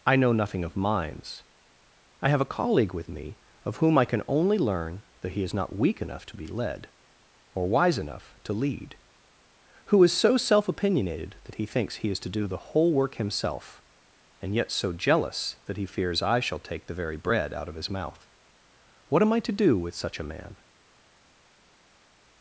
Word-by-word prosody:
I 135 - +7
know 125 -3 +5
nothing 105 -4 -1
of 85 0 -8
mines. 95 -5 -3 0.8
I 135 - +4
have 145 -1 +4
a 135 - -2
colleague 120 - +2
with 85 -2 -7
me - - -11 0.3
of - - -6
whom 160 -3 +6
I 125 - +5
can 115 -3 -2
only 175 +9 +3
learn 95 - -2 0.2
that 90 - -6
he 100 - -2
is 90 - -5
not - - -4
weak - - +1
enough - - -8
to - - -14
be - - -11
led, - - -6 0.7
or 90 -1 -2
wise 175 - +4
enough 75 - -11
to 105 - -3
lead; 135 +5 -4 0.9
who 205 -2 +6
is 175 -1 +9
so 180 +8 +5
self 210 -4 +4
opinionated 170 - -1
that - - -16
he 110 - -4
thinks 115 -2 -2
he 110 - -3
is 95 -2 -2
to - - -7
do 105 +2 -2
the 95 -2 -9
whole 160 +2 +5
work 135 -1 +1
himself, 105 -2 -4 0.6
and 95 +2 -5
yet 115 - 0
so 100 - 0
jealous 85 - +1
that - - -6
he 100 - -3
fears 90 -1 -1
I 115 +4 +3
shall 125 - -2
take - - -10
the 85 - -9
very 80 -3 -5
bread 75 - 0
out - - -7
of - - -12
his 80 - -5
mouth. 95 -1 -8 0.8
What - - +4
am 215 +1 +6
I 230 - +3
to 230 - -3
do 205 - +4
with 85 -1 -5
such - - -6
a - - -8
man?' - - -13
105 Hz, 195 wpm, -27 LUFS, 90-155 Hz, 0.9 s, is